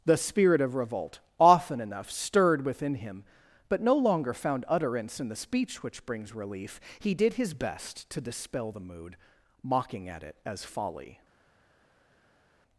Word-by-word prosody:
The 165 -1 +6
spirit 165 0 +4
of 130 -2 0
revolt 125 -3 -5 0.2
often 175 -4 +8
enough 100 -3 -9
stirred 165 - +3
within 140 +2 -3
him, 100 -6 -12 0.5
but 195 0 0
no 245 +4 +5
longer 185 - +2
found 140 -2 -3
utterance 125 -9 -1
in - - -5
the 110 - -9
speech 250 - -3
which - - -10
brings 110 -3 -8
relief; 100 -2 -10 0.2
he 205 -3 -1
did 215 +3 +2
his 245 -9 -2
best 135 -4 -8
to - - -6
dispel 110 - -7
the 110 0 -11
mood, 90 -2 -15 0.5
mocking 130 -7 -2
at 85 -3 -12
it 75 0 -15
as - - -8
folly. - - -9
130 Hz, 155 wpm, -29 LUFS, 105-175 Hz, 0.5 s, often